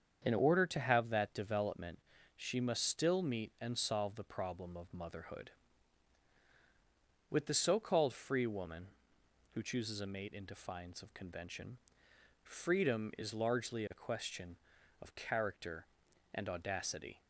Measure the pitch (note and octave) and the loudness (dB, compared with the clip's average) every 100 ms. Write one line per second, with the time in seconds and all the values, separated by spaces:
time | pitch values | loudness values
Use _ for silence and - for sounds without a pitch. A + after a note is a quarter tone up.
0 | _ _ B2+ A2 C#3+ F3 F3+ D3+ B2 A#2+ | _ _ 2 6 6 6 4 0 6 6
1 | A#2 A2 G#2 - G#2 G#2 G#2 - E2+ E2 | 6 2 2 -2 0 0 0 -2 -8 -10
2 | _ - - - - B2+ B2 A2+ - - | _ -20 -20 -10 -2 0 2 2 0 2
3 | D#3+ F#3 E3+ A#2 G#2+ _ A#2 A#2+ - G#2+ | 2 4 2 0 -4 _ -4 -2 0 0
4 | G#2 G#2 G2 - F#2 F2 F2+ F2 E2+ F2+ | 0 -4 -8 -4 -4 -4 -8 -8 -10 -8
5 | E2 D#2+ - - - - _ _ _ _ | -8 -8 -8 -10 -12 -18 _ _ _ _
6 | _ _ _ _ _ - _ _ _ _ | _ _ _ _ _ -20 _ _ _ _
7 | _ _ _ D3+ - D3 - G#3 - F3 | _ _ _ 0 2 2 4 4 6 6
8 | C#3+ - - C3+ A#2+ G2+ E2+ E2 G2 - | 6 2 0 2 2 0 -4 -8 -12 -18
9 | _ _ _ _ _ - - B2+ A2 G#2 | _ _ _ _ _ -6 -2 -2 -2 -4
10 | G2 G2 G2+ G2+ F#2+ G2 - F2+ F2 F2 | -4 -4 -6 -8 -10 -10 -8 -8 -8 -12
11 | F#2 - F#2 F2 E2+ - G2 B2 _ _ | -14 -12 -8 -8 -8 -8 -10 -12 _ _
12 | - - - _ - - - F#3 E3 A2+ | -20 -20 -20 _ -16 -6 2 4 6 4
13 | G#2+ - G#2+ G#2+ A2+ B2 - A#2 G#2 - | 0 -4 -4 0 2 2 0 -2 -2 -6
14 | - A2+ - - F2 F2 - - - _ | -4 -4 -4 -8 -10 -12 -18 -20 -20 _
15 | - - - A#2 G#2 - F2 E2 - _ | -16 -12 0 2 0 -2 -8 -8 -12 _
16 | _ _ _ - G2+ F2+ G2 F#2+ - F2+ | _ _ _ -6 -4 -4 -2 -2 -2 -6
17 | - - | -8 -12